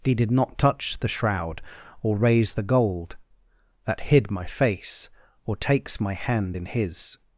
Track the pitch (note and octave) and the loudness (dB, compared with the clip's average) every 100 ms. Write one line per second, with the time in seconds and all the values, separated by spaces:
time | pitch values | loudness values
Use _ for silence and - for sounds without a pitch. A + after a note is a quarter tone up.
0 | C3+ A#2 A2+ B2+ B2+ - C#3 C3 - - | 0 2 2 2 2 2 2 2 -6 -4
1 | A#2+ - A2 F#2+ E2 D#2+ - - - - | -4 0 0 -2 -4 -8 -12 -16 -20 -4
2 | A2 G#2 A#2+ A#2 G#2+ - G2+ B2+ A2 F2 | -2 2 4 4 4 0 2 2 2 -2
3 | E2 - - _ _ _ _ _ - - | -8 -14 -20 _ _ _ _ _ -6 -4
4 | - C#3+ G2+ F#2+ F2+ - B2+ F#2 - - | 4 4 4 -4 -6 0 0 0 -6 -8
5 | - - _ _ - G#2 - C#3 - - | -10 -14 _ _ -6 -4 0 0 0 -2
6 | G2+ F#2+ - A#2 F#2 F2+ F2+ A#2+ F#2+ E2+ | -2 -2 -2 -2 -2 -6 -4 -4 -2 -4
7 | - - _ | -8 -10 _